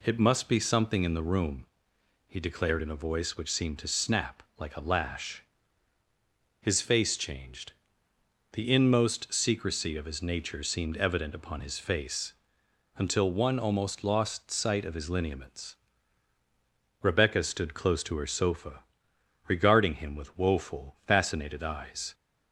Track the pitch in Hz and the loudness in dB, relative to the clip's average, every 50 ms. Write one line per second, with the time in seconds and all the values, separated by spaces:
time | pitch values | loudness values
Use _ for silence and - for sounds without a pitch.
0 | - 120 113 117 107 117 131 - - - 127 110 - - - 113 110 110 - 95 | 0 0 2 6 6 6 6 4 2 0 0 2 2 2 2 2 2 2 2 0
1 | 90 87 82 80 80 82 92 95 87 76 69 65 60 _ _ _ _ _ _ _ | 2 2 0 0 0 2 2 2 2 0 -4 -8 -12 _ _ _ _ _ _ _
2 | _ _ _ _ _ _ - 98 82 87 - - 92 82 82 80 78 76 78 76 | _ _ _ _ _ _ -8 -6 -6 -6 -2 0 0 0 2 0 -2 -6 -6 -6
3 | 82 80 80 82 82 - - - 82 - - - 90 80 73 - - - - - | -4 -2 -2 -2 -2 -4 -6 -8 -6 -6 -4 -2 -2 -4 -4 -6 -6 -6 -4 -4
4 | - - 113 101 - - - - - _ _ - 78 73 - - 73 82 90 87 | -2 0 0 -2 -2 -4 -12 -18 -20 _ _ -12 -12 -10 -10 -8 -2 0 0 0
5 | 76 69 67 - - - - - _ _ _ _ _ _ _ _ _ _ _ _ | 0 -2 -8 -10 -10 -12 -12 -14 _ _ _ _ _ _ _ _ _ _ _ _
6 | _ _ _ _ _ _ _ _ _ _ _ _ _ 107 95 - - - 120 117 | _ _ _ _ _ _ _ _ _ _ _ _ _ 0 0 0 2 2 2 4
7 | 104 - - - - - 71 65 65 64 64 - - - _ _ _ _ _ _ | 4 2 -2 -4 -6 -8 -8 -10 -12 -14 -16 -16 -18 -18 _ _ _ _ _ _
8 | _ _ _ _ _ _ _ _ _ _ - 113 107 117 131 131 131 127 123 120 | _ _ _ _ _ _ _ _ _ _ -8 -6 2 4 6 6 8 6 6 6
9 | 117 113 - - - - - - - 127 113 - - 95 - - - 85 76 76 | 4 4 0 -4 -8 -6 -4 0 2 2 0 0 0 -4 -4 -2 -4 -4 -4 -4
10 | 73 80 80 - 85 87 87 85 78 - - 73 71 - - 90 85 80 80 - | -6 -6 -6 -4 -4 -2 -2 -2 -4 -6 -8 -6 -6 -4 -4 -2 -4 -4 -2 0
11 | 98 92 87 85 78 73 73 - - - 80 71 67 69 - - - - 92 78 | 0 0 0 0 -4 -4 -8 -10 -10 -10 -8 -8 -8 -8 -10 -10 -4 -2 -2 -2
12 | 69 - - - - - _ _ _ _ _ _ _ _ _ _ _ _ _ - | -2 -6 -8 -8 -8 -10 _ _ _ _ _ _ _ _ _ _ _ _ _ -4
13 | 101 90 - 107 98 95 87 98 120 127 131 127 110 107 104 98 98 95 - - | -4 0 2 2 2 2 2 0 0 0 0 0 0 0 0 0 0 -2 -6 -4
14 | - 101 104 110 110 - - - _ - - - - 113 104 104 - 87 80 82 | -2 0 2 2 0 -2 -4 -12 _ -8 -6 -2 0 0 0 0 -2 -4 -6 -6
15 | 73 80 90 90 85 78 69 65 65 - _ - - - - _ _ _ _ _ | -4 -2 -2 0 0 -2 -6 -10 -12 -16 _ -16 -16 -16 -16 _ _ _ _ _
16 | _ _ _ _ _ _ _ _ _ _ _ _ _ _ _ _ _ _ _ _ | _ _ _ _ _ _ _ _ _ _ _ _ _ _ _ _ _ _ _ _
17 | - 98 85 104 107 107 - 101 82 - - - 87 76 - - - 95 85 78 | 0 2 6 6 6 6 6 0 0 0 -2 -4 -4 -4 -4 0 2 2 2 2
18 | - - 85 76 71 - - - 95 90 85 - - 80 69 - _ _ _ _ | -2 -4 -4 -4 -4 -6 -2 0 2 0 0 -2 -8 -16 -16 -16 _ _ _ _
19 | _ _ _ _ _ _ _ _ _ - 95 82 101 104 107 113 104 87 76 - | _ _ _ _ _ _ _ _ _ -4 0 6 8 8 8 8 6 4 0 -2
20 | 80 73 71 73 71 - - - 92 95 95 85 - - - 71 69 69 - _ | -6 -8 -6 -8 -10 -10 -4 0 2 4 4 2 0 -6 -10 -10 -10 -14 -18 _
21 | _ - 104 98 90 - - 78 71 73 - 71 80 80 78 73 - - - - | _ 4 4 4 4 2 -4 -6 -6 -6 -8 -6 -4 -6 -6 -6 -10 -12 -10 -10
22 | - - - _ _ _ _ _ _ _ | -10 -10 -12 _ _ _ _ _ _ _